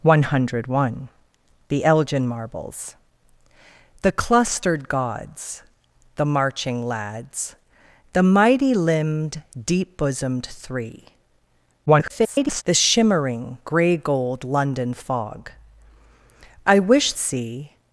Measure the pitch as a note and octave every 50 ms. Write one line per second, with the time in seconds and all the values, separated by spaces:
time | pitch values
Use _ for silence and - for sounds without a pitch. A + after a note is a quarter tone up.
0 | - D#3 D#3+ D3+ C#3 - C#3+ C3+ B2+ A#2+ B2 A#2 A#2 B2 B2+ C#3 C#3 A#2+ A2 B2
1 | C3+ A#2+ _ _ _ _ _ _ _ _ _ _ _ _ D3 C#3 B2+ D#3 D#3+ D#3
2 | D3+ - D3 C3+ B2+ B2 A#2+ A#2 A2+ A#2 - D#2+ - - - - - - - _
3 | _ _ _ _ _ _ _ _ _ _ _ _ _ - _ _ _ _ _ _
4 | - F#3+ - - - - A#3 A#3+ A#3+ - - - - F#3 E3 D3+ C3+ - - C3+
5 | B2+ A#2+ G#2 - - - - - - - - - _ _ _ _ _ _ _ _
6 | _ _ _ - D3+ D3 D3 C#3+ C3+ C3+ - - - C3+ B2 A#2+ A#2+ A#2+ A#2+ A2
7 | G#2 G#2 G#2+ A2+ A#2+ C3+ - - - - - _ _ _ _ _ _ _ _ _
8 | _ _ - F3+ F#3 F#3 F#3+ G3+ G#3 A#3 C4 B3+ C#4 C4+ B3+ G3 E3 E3 D#3+ D#3
9 | D3+ D#3 D#3 D#3 D#3 D3+ - D#3 - _ - B2+ A2 - F3 F3+ F#3+ _ _ -
10 | D3+ C#3 C3+ - C#3 C3 B2+ B2+ B2 - - - - - B2+ B2+ A2+ A2+ - -
11 | _ - _ _ _ _ _ _ _ _ _ _ _ _ _ _ _ D3 D3+ D3
12 | - - - - A3+ - - C#4+ C4+ - - - - - F3 - - - - A#3
13 | A3+ G#3+ G3 E3 C#3 C3 A#2+ A#2 B2 B2+ B2+ - _ - D3+ E3 E3+ F3 F3 D#3+
14 | - D3+ C#3+ C3 B2+ B2 B2+ B2+ - B2+ C#3 C#3+ C#3+ C#3 C3+ C3 B2 B2 B2 -
15 | - - C3 A#2+ G#2+ A2 A2+ A2+ - - - - - - - - - - - _
16 | _ _ _ _ _ _ _ _ - - - - _ F#3 G3 G3+ F#3 F#3+ B3 C#4+
17 | C#4+ - - - - - C#3 B2+ A#2+ A2+ A#2 C3+ D3 C#3+ _ _ _ _